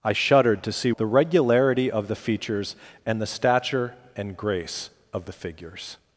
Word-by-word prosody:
I - - 0
shuddered 120 -8 +4
to 110 - -4
see 125 +3 -1
the 110 - -1
regularity 130 -2 +3
of 105 -2 -3
the 110 - -4
features 105 -3 -4 0.3
and 110 0 -2
the 105 - -4
stature 125 0 0 0.2
and 100 -2 -9
grace 90 -6 -5 0.2
of - - -7
the - - -13
figures. - - -13
115 Hz, 165 wpm, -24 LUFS, 105-130 Hz, 0.3 s, shuddered